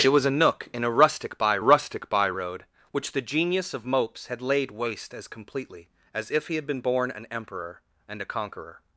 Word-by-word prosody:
It 135 +2 +7
was 140 - +3
a 140 - +4
nook 150 +4 +3
in 120 0 -4
a 120 - +2
rustic 155 +6 +4
by 105 -2 +3
rustic 145 +4 +4
by 100 -1 +3
road, 90 0 -6 0.3
which - - -3
the 135 - 0
genius 175 - 0
of 115 - -7
Mopes 130 -3 -1
had 125 -1 -7
laid 135 +1 +1
waste 115 -1 -5
as - - -11
completely, 105 -6 -11 0.2
as 110 0 -5
if 155 - 0
he 165 - -3
had 155 -2 -2
been 140 -3 -3
born 125 0 +1
an 115 -1 -12
Emperor 95 -7 -8 0.3
and - - -7
a - - -13
Conqueror. - - -7
125 Hz, 215 wpm, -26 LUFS, 110-145 Hz, 0.3 s, It